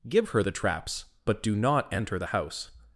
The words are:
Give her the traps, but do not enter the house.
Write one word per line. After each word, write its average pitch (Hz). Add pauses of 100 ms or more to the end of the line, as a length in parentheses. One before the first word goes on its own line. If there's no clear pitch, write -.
Give 214
her 113
the 95
traps, - (200)
but 107
do 107
not 135
enter 95
the 90
house. - (240)